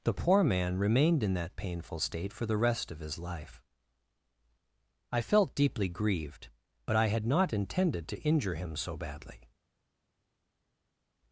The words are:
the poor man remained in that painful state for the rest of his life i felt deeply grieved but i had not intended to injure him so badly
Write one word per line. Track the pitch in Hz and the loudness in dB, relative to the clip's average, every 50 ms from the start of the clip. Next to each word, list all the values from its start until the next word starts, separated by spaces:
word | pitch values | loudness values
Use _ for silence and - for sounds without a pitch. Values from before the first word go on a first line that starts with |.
| _ | _
the | 120 104 | 0 -2
poor | - - 165 190 202 190 | 0 2 4 4 6 6
man | 131 95 90 90 90 92 | 4 4 2 2 0 2
remained | 92 101 104 110 127 151 170 170 143 | 2 2 4 4 4 4 4 4 2
in | 110 95 95 | 2 2 0
that | 90 85 85 - | 0 -2 -4 -6
painful | - - 92 87 85 - - 85 | -6 -6 -4 -4 -6 -6 -6 -6
state | 82 - - - 82 90 101 | -6 -4 -4 -4 -4 -6 -6
for | - - 117 | -4 -4 -2
the | 107 110 | 0 2
rest | 104 117 120 117 - - - | 2 2 2 2 0 -4 -10
of | 82 78 | -8 -8
his | 80 78 78 82 | -8 -8 -8 -8
life | 85 87 87 80 76 - - - _ _ _ _ _ _ _ _ _ _ _ _ _ _ _ _ _ _ _ _ _ _ _ _ _ _ _ _ _ _ | -6 -6 -6 -8 -8 -12 -16 -20 _ _ _ _ _ _ _ _ _ _ _ _ _ _ _ _ _ _ _ _ _ _ _ _ _ _ _ _ _ _
i | - 120 | -4 -4
felt | - - 208 214 190 143 - | 0 4 4 4 4 2 2
deeply | - 143 139 - - 101 92 | 2 2 2 2 0 -2 -2
grieved | 87 - 104 107 98 82 78 71 - - - - _ _ _ _ _ _ _ | 0 0 0 0 0 0 -2 -6 -10 -14 -20 -20 _ _ _ _ _ _ _
but | - 107 | 0 2
i | 110 113 | 2 2
had | 107 104 113 107 | 2 0 0 0
not | 113 135 170 190 156 117 | 0 2 2 2 2 0
intended | 101 101 - - - 190 175 117 85 80 - | -2 -2 0 0 0 0 2 0 -2 -4 -6
to | 104 - | -10 -4
injure | - 151 160 151 107 95 82 | 0 2 2 2 2 0 -4
him | 78 82 80 80 | -4 -4 -6 -6
so | 78 - 87 82 | -6 -6 -6 -6
badly | 78 82 78 76 80 - - - - - _ _ _ _ _ _ _ _ _ _ _ _ _ _ _ _ _ _ _ _ _ _ _ _ _ _ _ _ _ _ _ _ _ _ _ _ _ | -6 -6 -8 -8 -10 -12 -16 -18 -18 -20 _ _ _ _ _ _ _ _ _ _ _ _ _ _ _ _ _ _ _ _ _ _ _ _ _ _ _ _ _ _ _ _ _ _ _ _ _